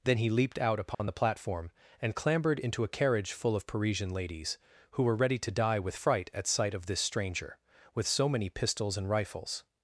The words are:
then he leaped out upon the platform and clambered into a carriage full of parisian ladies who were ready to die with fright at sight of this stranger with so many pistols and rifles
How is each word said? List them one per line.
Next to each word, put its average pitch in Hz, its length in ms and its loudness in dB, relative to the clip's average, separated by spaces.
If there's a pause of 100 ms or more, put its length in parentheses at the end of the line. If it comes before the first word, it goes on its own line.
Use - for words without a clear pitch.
then 127 140 4
he 113 120 2
leaped 123 300 2
out 113 200 2
upon - 280 -4
the 104 80 -2
platform 95 580 -2 (300)
and 113 140 -2
clambered 156 440 2
into 120 260 -2
a 104 100 -2
carriage 117 380 2
full 113 240 0
of 98 100 -2
parisian 101 440 0
ladies 87 480 -6 (340)
who 135 100 0
were 117 140 4
ready 127 240 2
to 120 120 -4
die 110 280 2
with 92 160 -4
fright 117 400 0
at - 140 -4
sight 104 260 2
of 92 120 -6
this 92 160 -2
stranger - 560 -4 (360)
with 113 140 -2
so 139 200 2
many 113 220 0
pistols 101 480 -2
and 98 120 -2
rifles 101 540 -2 (200)